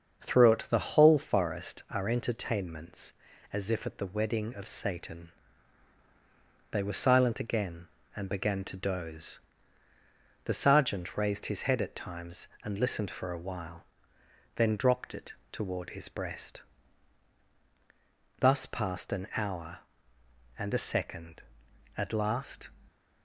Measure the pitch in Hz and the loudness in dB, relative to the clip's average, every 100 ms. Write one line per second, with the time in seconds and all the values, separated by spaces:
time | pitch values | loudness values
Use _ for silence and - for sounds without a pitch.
0 | _ _ - 127 120 110 - 107 - - | _ _ 2 8 8 8 2 0 4 8
1 | 156 151 - 101 82 82 - - - 113 | 10 8 4 2 2 -2 -8 -10 -6 -2
2 | 98 120 120 117 - 107 90 80 85 - | 0 0 0 -4 -2 -2 -2 -8 -10 -12
3 | - _ - - - 104 98 113 - - | -14 _ -20 -20 -8 -4 -2 -2 -2 -6
4 | 92 101 107 110 107 101 95 - 104 87 | -4 -2 0 -2 -4 -6 -6 -4 -2 -4
5 | - 85 85 _ _ _ _ _ _ _ | -8 -12 -14 _ _ _ _ _ _ _
6 | _ _ _ _ _ _ _ 107 98 - | _ _ _ _ _ _ _ -2 -2 2
7 | 135 127 127 - 117 110 95 85 87 _ | 4 6 4 0 -2 -2 -2 -8 -14 _
8 | _ - 98 98 110 98 95 95 98 92 | _ -8 -4 -2 0 -2 -4 -4 -4 -2
9 | 82 80 - - _ _ _ _ _ _ | -6 -10 -12 -14 _ _ _ _ _ _
10 | _ _ _ _ - 107 139 147 135 95 | _ _ _ _ -4 2 6 6 4 -4
11 | 87 - 104 101 - 104 - 123 98 - | -6 -2 -2 -2 -4 -4 0 0 -2 -6
12 | - 87 85 87 - - 110 98 123 - | -10 -8 -8 -8 -10 -10 -6 -2 0 0
13 | 101 - 90 87 90 92 82 85 - _ | -4 -4 -6 -6 -6 -6 -8 -12 -20 _
14 | _ _ _ - _ - 113 107 127 127 | _ _ _ -20 _ 2 2 4 2 2
15 | - 82 - - _ - 98 90 87 95 | -4 -12 -12 -18 _ -6 -4 -4 -6 -10
16 | - - 90 92 - - - _ _ _ | -8 -6 -6 -8 -12 -16 -20 _ _ _
17 | _ _ _ _ _ _ _ _ _ _ | _ _ _ _ _ _ _ _ _ _
18 | _ _ _ _ 135 139 - - 101 90 | _ _ _ _ 4 4 -2 -2 -2 -2
19 | - 98 92 - 104 90 80 92 _ _ | -4 -4 -4 -4 -2 -4 -8 -14 _ _
20 | _ _ - - - - 101 123 - 101 | _ _ -20 -20 -20 -8 -2 2 2 2
21 | - 87 82 - - - - - - - | -2 -10 -12 -18 -20 -20 -20 -20 -14 -8
22 | 101 107 104 120 - - - - - _ | -2 0 0 -2 -4 -12 -16 -18 -20 _
23 | _ _ | _ _